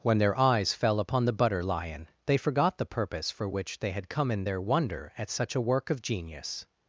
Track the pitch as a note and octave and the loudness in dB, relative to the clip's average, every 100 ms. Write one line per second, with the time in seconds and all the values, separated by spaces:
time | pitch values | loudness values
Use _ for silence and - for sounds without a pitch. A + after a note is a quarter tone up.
0 | A#2 A2 G#2 G2+ C3 A#2 G2 - A2+ G#2 | 4 4 4 4 4 4 0 0 2 2
1 | G2 C3 A#2+ A2 A#2 F#2+ F#2 E2+ E2+ D#2 | 0 2 2 2 2 2 0 -2 -4 -10
2 | E2 _ - C#3 D3+ C3+ E3+ - - - | -14 _ 0 0 2 2 2 0 -4 -2
3 | G2+ - - - G#2 G2 F#2 - G#2 F#2+ | -2 -4 -6 -4 -4 -2 -4 -6 -4 -4
4 | F#2 D3+ C3+ G#2 F#2+ F#2+ G2 D3 C3 D2+ | -6 -2 0 0 -2 -4 0 0 0 -4
5 | D2 - G#2+ - A#2+ C3+ A#2 C3 - C3+ | -10 -10 -8 -4 -2 -2 0 -2 -2 -6
6 | - G#2 E2 D2+ - - - _ | -2 -4 -4 -10 -10 -12 -14 _